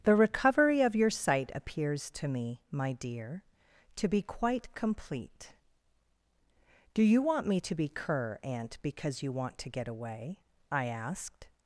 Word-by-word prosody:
The 210 -1 +8
recovery 270 +7 +6
of 245 -4 +4
your 220 0 +5
sight 135 - +1
appears 145 +1 -4
to 150 - -6
me, 120 -3 -4
my 135 -2 -2
dear, 125 - -9 0.5
to 210 - +1
be 205 -1 +2
quite 235 +3 -2
complete." 220 -2 -5 1.4
"Do 220 - +6
you 225 +4 +8
want 310 -1 +1
me 200 -3 +2
to 190 - -4
be 160 -2 0
cur, 135 - -3
aunt, 120 -4 -7
because 145 -2 -4
you 140 - -3
want 130 -1 -5
to - - -8
get 125 -2 -6
away?" 115 - -9 0.3
I 140 -3 +1
asked. 120 +10 -7
145 Hz, 155 wpm, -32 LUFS, -, 1.4 s, The